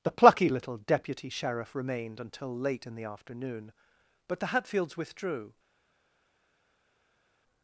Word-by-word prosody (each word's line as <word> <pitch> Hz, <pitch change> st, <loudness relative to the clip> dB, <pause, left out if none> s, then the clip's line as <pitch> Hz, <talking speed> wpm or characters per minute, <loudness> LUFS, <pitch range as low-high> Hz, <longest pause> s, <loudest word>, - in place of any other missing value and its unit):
The -, -, 0 dB
plucky 220 Hz, -7 st, +10 dB
little 125 Hz, -1 st, -4 dB
deputy 135 Hz, +4 st, -1 dB
sheriff 120 Hz, 0 st, -5 dB
remained 125 Hz, -4 st, -5 dB
until 125 Hz, +2 st, -9 dB
late 130 Hz, -1 st, -3 dB
in 115 Hz, -, -12 dB
the 115 Hz, -, -10 dB
afternoon, 110 Hz, +1 st, -10 dB, 0.6 s
but 180 Hz, -, -4 dB
the -, -, -2 dB
Hatfields 200 Hz, -, -1 dB
withdrew. 160 Hz, -, -6 dB
125 Hz, 120 wpm, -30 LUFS, 115-150 Hz, 0.6 s, plucky